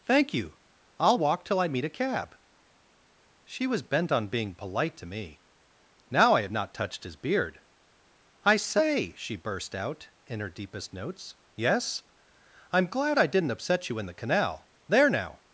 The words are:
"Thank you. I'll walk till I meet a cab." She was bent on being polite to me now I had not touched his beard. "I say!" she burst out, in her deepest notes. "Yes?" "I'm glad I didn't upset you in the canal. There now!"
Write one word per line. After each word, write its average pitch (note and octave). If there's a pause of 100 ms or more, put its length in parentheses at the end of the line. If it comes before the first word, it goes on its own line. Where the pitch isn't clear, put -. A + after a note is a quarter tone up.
"Thank C#4
you. F#2+ (400)
I'll G3+
walk D#3+
till F#3+
I F3+
meet C3
a D3+
cab." B3 (1080)
She -
was A#3+
bent D#3
on A2
being G#2
polite G#2+
to F2+
me F2 (680)
now G3
I B2
had G2
not G#2
touched -
his F2
beard. C3 (840)
"I G#3+
say!" C#4+
she -
burst F#2+
out, G#2 (180)
in A2+
her G#2
deepest F#2+
notes. G2+ (200)
"Yes?" D3 (680)
"I'm F#3
glad C#4
I A3
didn't D#3+
upset F3
you A#2
in G#2+
the F2
canal. A#2+ (180)
There C4
now!" G2+ (140)